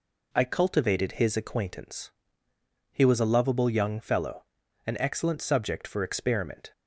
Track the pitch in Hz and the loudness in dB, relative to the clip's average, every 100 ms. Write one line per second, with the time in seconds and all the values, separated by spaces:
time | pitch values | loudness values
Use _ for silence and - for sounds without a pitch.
0 | _ _ _ 131 127 - 185 - 110 95 | _ _ _ 0 0 2 2 2 2 0
1 | 92 - 113 110 - 117 98 - - - | 0 0 0 0 -4 -6 -4 -8 -12 -14
2 | - _ _ _ _ _ _ _ _ - | -16 _ _ _ _ _ _ _ _ 4
3 | 131 117 110 120 127 123 123 110 104 107 | 4 6 4 4 2 2 2 2 0 -4
4 | - 104 71 - _ _ _ _ - 117 | -2 -2 -2 -8 _ _ _ _ -8 -4
5 | 139 - 165 151 - 135 98 82 - 104 | -4 -2 -4 -4 -2 -2 0 -6 -6 -4
6 | 95 - - 113 82 - - _ | -4 -2 -2 -2 -4 -10 -18 _